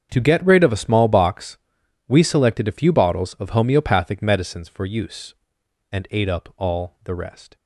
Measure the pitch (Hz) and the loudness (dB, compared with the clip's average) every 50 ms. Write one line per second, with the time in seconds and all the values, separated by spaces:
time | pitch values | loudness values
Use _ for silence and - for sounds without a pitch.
0 | _ _ - 127 113 147 156 170 185 185 190 190 175 135 110 104 - - 113 113 | _ _ -4 0 2 2 0 2 4 4 6 6 4 2 2 -2 -2 2 2 4
1 | 117 110 107 98 87 90 95 - - - - _ _ _ _ _ _ _ _ _ | 4 4 4 4 4 2 -2 -6 -18 -20 -20 _ _ _ _ _ _ _ _ _
2 | _ - 120 160 170 - - 156 127 117 - - 110 107 - - 147 175 165 139 | _ 2 2 2 2 4 2 2 2 2 0 0 -6 -6 -6 0 0 2 4 4
3 | 95 87 87 90 92 - - _ 101 90 87 110 113 123 135 151 151 - 104 92 | 2 2 0 -2 -6 -8 -8 _ -12 -2 0 0 0 2 2 0 2 2 0 0
4 | 85 _ 101 - 107 107 101 92 87 - - 87 85 - _ - 98 95 104 113 | 0 _ -8 -6 -2 -2 -2 -2 -2 -8 -12 -14 -16 -16 _ -10 -8 -6 -6 -8
5 | 95 - - - - - _ _ _ _ _ _ _ _ _ _ _ _ - 95 | -8 -8 -12 -18 -18 -20 _ _ _ _ _ _ _ _ _ _ _ _ -10 -10
6 | 90 - - 107 104 95 90 82 _ - _ _ 98 90 87 87 90 87 _ _ | -8 -6 -4 -4 -2 -2 -4 -6 _ -14 _ _ -6 -4 -4 -4 -6 -10 _ _
7 | _ - 90 87 87 90 - - - _ _ _ _ | _ -10 -8 -8 -8 -12 -14 -20 -20 _ _ _ _